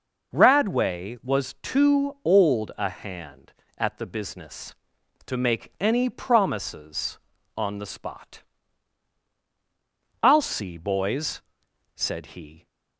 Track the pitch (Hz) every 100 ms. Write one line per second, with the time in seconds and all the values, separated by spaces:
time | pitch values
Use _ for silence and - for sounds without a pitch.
0 | _ _ _ 127 226 285 220 127 101 90
1 | 95 120 123 135 131 - - 277 285 285
2 | 277 - 160 202 170 117 107 - 101 -
3 | 104 90 78 69 69 _ _ _ 110 _
4 | 104 107 101 92 78 - - - _ _
5 | _ _ - 127 127 113 - _ 208 240
6 | 247 - - 233 185 107 - 78 76 76
7 | - - _ _ _ - 104 101 101 -
8 | 90 - - - _ _ _ _ _ _
9 | _ _ _ _ _ _ _ _ _ _
10 | _ _ 226 302 - - 95 85 90 98
11 | 95 131 160 - _ _ _ _ _ -
12 | - 85 80 90 76 82 _ _ _